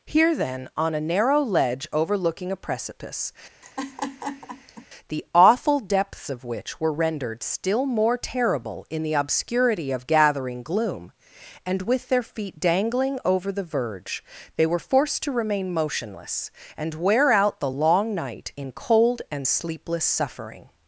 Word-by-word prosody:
Here, 320 +2 +4
then, 130 - -4
on 160 0 0
a 150 - -1
narrow 215 - +3
ledge 155 - 0
overlooking 180 +2 0
a - - -1
precipice, 190 - -6 1.8
the 155 - -5
awful 245 +11 +8
depths 195 - -2
of 130 -2 -7
which 120 +4 -7
were 160 -1 +1
rendered 145 -8 -2
still 215 +8 0
more 235 -2 +2
terrible 150 - -2
in 160 0 -4
the 155 0 -2
obscurity 165 - +1
of 125 -1 -4
gathering 140 -6 +3
gloom, 180 - -3 0.5
and 185 +1 -2
with 245 +4 -1
their 250 -1 +3
feet 205 -7 -9
dangling 230 - +1
over 185 +1 +1
the 200 -1 -4
verge, 120 - -5 0.3
they 160 - +4
were 175 +1 0
forced 270 - +2
to 285 - -2
remain 205 -6 -1
motionless, 120 - -3 0.3
and 155 +1 -4
wear 210 - +4
out 205 -2 +4
the 135 - -1
long 170 +10 +2
night 135 - -6
in 140 -2 -8
cold 230 - +3
and 140 -3 -2
sleepless 165 +1 -1
suffering. - - -2
175 Hz, 145 wpm, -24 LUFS, 150-225 Hz, 1.8 s, awful